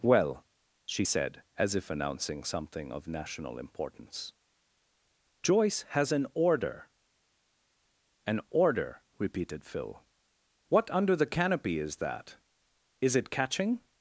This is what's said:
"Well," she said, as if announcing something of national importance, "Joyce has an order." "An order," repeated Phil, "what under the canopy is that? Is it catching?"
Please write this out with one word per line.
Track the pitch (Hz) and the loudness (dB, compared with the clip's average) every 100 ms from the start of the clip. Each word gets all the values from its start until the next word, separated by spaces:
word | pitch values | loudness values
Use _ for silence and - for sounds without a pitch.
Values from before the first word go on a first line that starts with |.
"Well," | 117 120 76 65 _ _ _ _ | 8 6 6 -4 _ _ _ _
she | - - | -8 -2
said, | 95 85 69 - _ - | 0 0 -2 -6 _ -2
as | 101 | 0
if | 98 - | 0 -4
announcing | 76 71 67 - 73 | -4 -4 -4 -6 -6
something | - 85 78 82 71 | -4 -6 -6 -10 -8
of | 65 82 | -10 -8
national | 80 76 - 71 60 | -8 -8 -10 -10 -10
importance, | - - 73 - 57 - - _ _ _ _ _ _ _ _ _ _ _ | -12 -8 -8 -8 -14 -12 -14 _ _ _ _ _ _ _ _ _ _ _
"Joyce | - 202 214 - - | 2 4 4 0 -2
has | 143 143 | 0 2
an | 147 135 | 0 0
order." | - 170 147 78 - - _ _ _ _ _ _ _ _ _ _ _ _ _ - | 2 2 4 0 -6 -18 _ _ _ _ _ _ _ _ _ _ _ _ _ -6
"An | 107 - | -6 -2
order," | - 175 113 64 - _ _ | 2 2 2 -4 -10 _ _
repeated | 98 95 85 78 | -4 -4 -6 -8
Phil, | - - 55 - _ _ _ _ _ _ _ | -8 -8 -8 -12 _ _ _ _ _ _ _
"what | 196 - | 2 2
under | 180 196 175 | 0 2 4
the | 147 | 2
canopy | 165 180 175 98 80 | 2 2 2 0 -2
is | 76 - | -2 -4
that? | 76 58 - - _ _ _ _ _ _ | -4 -4 -12 -20 _ _ _ _ _ _
Is | 135 123 | 2 2
it | 104 | 0
catching?" | - 131 - 202 240 _ _ | -2 -2 0 0 0 _ _